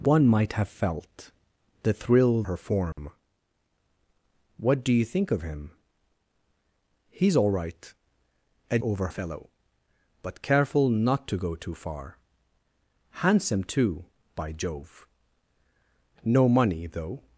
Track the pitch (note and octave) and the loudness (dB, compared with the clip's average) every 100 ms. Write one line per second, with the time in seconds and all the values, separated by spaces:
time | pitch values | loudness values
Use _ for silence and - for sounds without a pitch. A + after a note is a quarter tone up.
0 | C#3 D#3 C3 G#2+ G#2+ - G2+ - F#2+ D#2+ | 4 6 6 6 2 -2 -4 -2 -4 -4
1 | - - - _ _ _ _ _ A2 G#2 | -12 -20 -20 _ _ _ _ _ -4 -2
2 | - B2 B2 A#2 G2 F2 - G2+ F2 D#2 | 4 4 4 2 -2 -6 -2 -2 -2 -6
3 | D2 _ _ _ _ _ _ _ _ _ | -14 _ _ _ _ _ _ _ _ _
4 | _ _ _ _ _ - A2 C#3 B2 A#2+ | _ _ _ _ _ -4 0 0 2 2
5 | A2+ F#3 G3+ F#2 E2 D2+ C#2+ _ _ _ | 2 -2 -2 -4 -4 -10 -12 _ _ _
6 | _ _ _ _ _ _ _ _ _ _ | _ _ _ _ _ _ _ _ _ _
7 | _ - G3 D#3 G#2 F#2+ E2+ - - _ | _ 0 2 4 2 0 -6 -10 -20 _
8 | _ _ _ _ _ _ _ A#2+ A#2 G2 | _ _ _ _ _ _ _ -2 -2 -2
9 | F#2 - F2 D2+ - _ _ _ _ _ | -4 -6 -10 -10 -14 _ _ _ _ _
10 | _ _ A2 - - C#3 C#3+ D3 C3+ A2 | _ _ -12 -12 0 0 2 2 2 2
11 | A#2 C3+ - F#2+ F#2 D#2+ - D#2+ - D2+ | 0 -2 -4 -6 -4 -6 -10 -10 -10 -10
12 | C#2 - _ _ _ _ _ _ _ _ | -14 -18 _ _ _ _ _ _ _ _
13 | _ - F3 G#3 - G2 F#2 - A#2+ F2 | _ -2 2 2 2 -4 -2 0 0 -2
14 | - _ _ - D#2 D#2+ F2+ D2 C#2 - | -12 _ _ -10 -10 -6 -8 -8 -14 -20
15 | _ _ _ _ _ _ _ _ _ _ | _ _ _ _ _ _ _ _ _ _
16 | _ _ A2+ B2+ B2+ B2 A#2 E2 E2 E2+ | _ _ 0 4 4 4 2 -2 -8 -8
17 | D#2+ C3+ _ | -10 -12 _